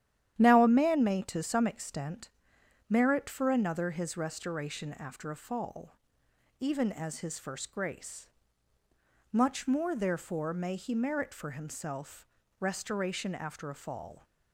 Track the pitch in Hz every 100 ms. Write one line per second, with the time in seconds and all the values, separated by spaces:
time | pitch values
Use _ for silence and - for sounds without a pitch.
0 | _ _ _ - 233 240 233 240 320 320
1 | 220 190 - 165 160 233 220 - - 156
2 | 143 175 - _ _ _ _ _ _ 220
3 | 254 285 - - 262 262 190 165 175 160
4 | 170 175 156 - 180 165 147 - 151 -
5 | 143 - 151 151 - 240 190 - 165 _
6 | _ _ _ _ _ _ 262 285 226 -
7 | 160 - 165 - - 135 - - 185 -
8 | - - - _ _ _ _ _ _ _
9 | _ _ _ 214 262 - - 277 339 277
10 | 190 170 - 165 156 175 175 190 - 226
11 | 254 302 - - 151 139 151 - 160 139
12 | 147 - - _ _ _ 190 185 - 208
13 | 185 190 202 165 156 - 151 139 - 117
14 | 92 - _ _ _